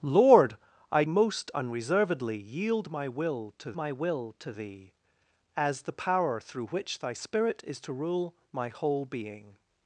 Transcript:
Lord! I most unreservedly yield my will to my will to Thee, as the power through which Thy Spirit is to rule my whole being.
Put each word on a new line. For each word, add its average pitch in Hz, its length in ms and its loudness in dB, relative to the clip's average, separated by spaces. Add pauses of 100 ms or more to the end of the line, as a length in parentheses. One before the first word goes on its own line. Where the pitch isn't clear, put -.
Lord! 170 540 8 (340)
I 151 140 4
most 202 480 0
unreservedly 127 800 0
yield 165 540 -4
my 143 180 -6
will 127 520 -4
to 123 140 -10
my 151 160 -4
will 131 500 -4
to 123 120 -10
Thee, 98 400 -12 (640)
as 143 280 0
the 165 100 -6
power 170 480 0
through 120 260 -8
which - 320 -6
Thy 127 140 -4
Spirit 226 540 -2
is 135 140 -8
to 147 120 -8
rule 170 420 -2 (160)
my 123 180 -4
whole 139 360 -2
being. 104 520 -10 (280)